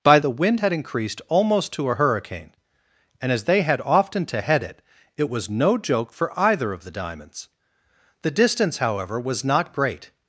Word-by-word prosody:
By 150 +1 +10
the 145 -2 -1
wind 195 - +1
had 200 -3 +2
increased 120 -9 -4
almost 200 +3 +2
to 140 -4 -3
a 120 - +1
hurricane, 100 - -1 0.7
and 130 -1 0
as 115 -4 -2
they 190 +3 +4
had 150 -5 +1
often 190 +4 +2
to - - -3
head 155 -1 +2
it, - - -12 0.4
it 150 -1 -1
was 115 -5 -5
no 185 - +2
joke 115 - -2
for 165 - -4
either 200 - +2
of 90 0 -12
the 90 - -13
Diamonds. 85 -6 -10 0.7
The 160 - 0
distance, 220 - +2
however, 110 -3 -2
was 130 +1 -4
not 150 +5 +1
great. 140 -3 -3
140 Hz, 185 wpm, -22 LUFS, 115-175 Hz, 0.7 s, By